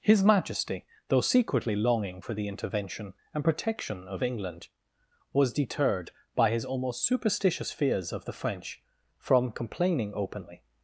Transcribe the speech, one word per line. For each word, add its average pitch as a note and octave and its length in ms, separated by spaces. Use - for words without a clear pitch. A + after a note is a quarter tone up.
His G#3 220
Majesty, G2+ 600
though C3 120
secretly B2+ 540
longing G#2 480
for A#2 120
the G#2 140
intervention G2+ 680
and D3 100
protection A2+ 640
of F#2 160
England, G2 460
was C3+ 180
deterred A#2 600
by A2+ 160
his A#2 140
almost B2+ 420
superstitious - 680
fears A2+ 420
of G2+ 100
the A#2 80
French - 500
from B2 340
complaining B2+ 640
openly. G2 480